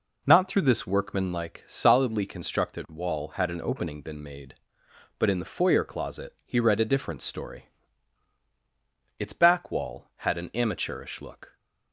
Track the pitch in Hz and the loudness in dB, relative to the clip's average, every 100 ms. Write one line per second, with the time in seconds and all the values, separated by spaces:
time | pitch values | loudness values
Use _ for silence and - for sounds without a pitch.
0 | _ _ 127 170 190 202 147 117 - 98 | _ _ 6 6 6 2 4 2 2 0
1 | 98 98 92 87 85 - - - 120 123 | 0 -2 0 -2 -6 -10 -8 2 6 6
2 | 131 110 98 90 85 - 90 - 80 78 | 4 -2 -4 -6 -4 -2 -2 -6 -12 -6
3 | 87 78 76 - 87 87 - 135 85 73 | -4 -4 -4 -2 -2 -2 -4 -4 -4 -6
4 | 76 76 73 69 67 - _ _ _ - | -10 -10 -10 -12 -14 -20 _ _ _ -20
5 | - _ 104 92 - - 180 120 80 85 | -20 _ 2 2 -2 0 4 4 2 -4
6 | 73 73 69 _ _ 120 113 104 110 135 | -6 -6 -12 _ _ 2 2 2 2 0
7 | - 78 - - 65 62 - _ _ _ | -2 -6 -6 -6 -8 -12 -16 _ _ _
8 | _ _ _ _ _ _ _ _ _ _ | _ _ _ _ _ _ _ _ _ _
9 | _ _ 101 - 170 180 - 80 65 62 | _ _ -8 4 4 4 -2 -4 -4 -10
10 | _ _ - 85 85 117 117 85 - 67 | _ _ -4 -2 -4 -2 -2 -2 -6 -8
11 | 67 - 64 - - _ _ _ _ | -10 -12 -12 -14 -20 _ _ _ _